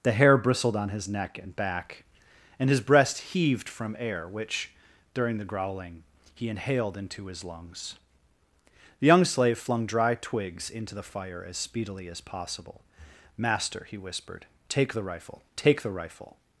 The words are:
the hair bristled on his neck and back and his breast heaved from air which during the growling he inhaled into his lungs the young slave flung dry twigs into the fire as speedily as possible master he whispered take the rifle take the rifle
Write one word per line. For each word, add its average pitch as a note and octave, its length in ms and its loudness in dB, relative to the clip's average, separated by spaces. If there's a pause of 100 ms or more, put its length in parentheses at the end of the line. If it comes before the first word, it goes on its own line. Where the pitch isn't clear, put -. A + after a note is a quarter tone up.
the B2 80 4
hair C3+ 260 8
bristled A#2+ 380 2
on G#2 140 -2
his G2+ 180 -6
neck G2 340 -6
and F#2 140 -14
back F2+ 500 -6 (540)
and C3 100 2
his C3+ 120 4
breast C3+ 380 6
heaved D3+ 480 0
from A2 320 -8
air G2 280 -4
which G#2+ 440 -6 (420)
during A#2+ 240 0
the G#2 80 -6
growling F#2+ 580 -6 (300)
he A#2 160 -6
inhaled A2 480 -2
into G2 280 -10
his F#2 180 -12
lungs E2+ 520 -12 (1040)
the C3+ 80 6
young F3 180 10
slave B2 320 2
flung A#2 300 -2
dry A2+ 280 2
twigs F#2+ 540 -6
into A2 240 -10
the G2+ 80 -8
fire F#2 460 -10
as F2+ 100 -10
speedily F#2+ 500 -6
as E2+ 140 -12
possible - 600 -10 (560)
master A2 520 -2
he G#2+ 80 -10
whispered F#2 480 -10 (240)
take C#3 240 2
the A2+ 80 -2
rifle F2+ 400 -10 (140)
take D3 260 4
the A2+ 80 -4
rifle F2 480 -10 (240)